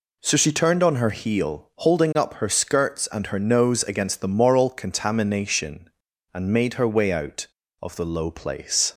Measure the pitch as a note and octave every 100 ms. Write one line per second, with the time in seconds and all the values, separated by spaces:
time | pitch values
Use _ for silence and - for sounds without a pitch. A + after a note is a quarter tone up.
0 | _ _ - D3 D#3 D3 E3 F3 F3 C3+
1 | A#2 G2+ A2+ G#2 D#2 D2 _ - D#3+ E3+
2 | D#3+ D3+ - - G#2 - - C#3 C#3 -
3 | - G#2 G2 G2 G#2 A#2+ B2 A#2+ - G#2
4 | G2 - F#2+ G2+ B2 C3 B2+ - F#2+ -
5 | G#2+ A2+ G#2 G2+ G2+ - D#2 D2+ - _
6 | _ _ _ F2+ F#2 A2+ A#2+ B2 A#2 G#2+
7 | G2+ E2+ D2 - - _ _ _ F2 -
8 | E2+ E2 E2 - D#2+ C2+ - - -